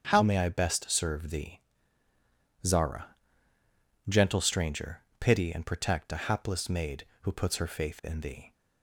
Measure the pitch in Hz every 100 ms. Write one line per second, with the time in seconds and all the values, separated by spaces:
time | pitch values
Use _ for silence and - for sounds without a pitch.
0 | - 208 208 98 87 90 87 - - -
1 | 82 76 80 80 - - _ _ _ _
2 | _ _ _ _ _ _ 92 90 78 -
3 | - _ _ _ _ _ _ _ _ _
4 | - 98 95 95 - 98 80 73 - 82
5 | _ _ - 110 85 82 - 87 - 82
6 | - 87 - 107 - 90 - 87 78 69
7 | - _ - - 90 - 85 - 78 -
8 | - 80 73 65 - _ _ _